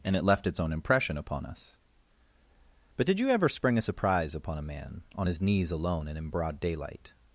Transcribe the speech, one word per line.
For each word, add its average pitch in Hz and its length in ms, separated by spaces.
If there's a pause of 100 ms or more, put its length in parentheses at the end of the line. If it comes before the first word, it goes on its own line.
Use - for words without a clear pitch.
And 98 120
it 82 80
left 98 240
its 87 120
own 80 140
impression 80 440
upon 71 280
us. - 320 (1200)
But 127 80
did 190 140
you 262 100
ever 202 200
spring 123 280
a 110 40
surprise 87 540
upon 78 240
a 73 40
man 73 420 (120)
on 92 120
his 87 160
knees 95 280
alone 80 380
and 78 100
in 78 120
broad 80 320
daylight? 80 540 (200)